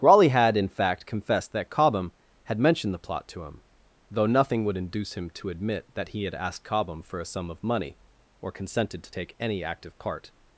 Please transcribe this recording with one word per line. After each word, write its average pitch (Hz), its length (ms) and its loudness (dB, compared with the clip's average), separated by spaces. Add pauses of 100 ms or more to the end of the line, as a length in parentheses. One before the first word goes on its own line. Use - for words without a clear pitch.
Raleigh 175 280 10
had, 117 280 4
in 98 100 2
fact, 92 380 -2
confessed 104 480 -4
that 101 160 -6
Cobham 104 420 2 (320)
had 107 160 -4
mentioned 135 320 2
the 87 80 -6
plot - 300 -8
to 87 140 -12
him, - 180 -16 (480)
though 107 160 2
nothing 120 400 2
would 101 100 0
induce 92 380 -6
him 87 220 -8
to - 140 -8
admit 95 440 -6
that 98 160 -8
he 104 140 -6
had 95 100 -6
asked 90 300 -8
Cobham 87 400 -4
for - 160 -8
a 82 60 -6
sum 87 260 -8
of 80 120 -12
money, 104 340 -4 (440)
or 95 100 -8
consented 98 520 -4
to - 100 -20
take - 300 -10
any 101 240 -4
active 82 340 -10
part. 82 320 -8 (260)